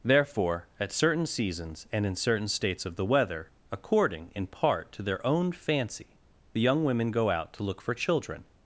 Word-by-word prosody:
Therefore, 125 -11 +3
at 100 -2 -2
certain 155 +10 +3
seasons, 85 - -4
and 105 -2 0
in 95 -2 -2
certain 105 +2 +1
states 100 -2 0
of 95 -3 -7
the 95 - -2
weather, 100 - +2 0.2
according, 80 +2 +1
in 100 -2 -5
part, - - 0
to 105 - -9
their 100 +1 -3
own 170 +7 +2
fancy, 145 -9 -3 0.4
the 110 - 0
young 130 +6 +4
women 115 -5 +1
go 110 -1 +2
out 80 -5 -2
to - - -8
look 95 -2 -4
for - - -2
children. - - -1
105 Hz, 185 wpm, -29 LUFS, 95-130 Hz, 0.4 s, young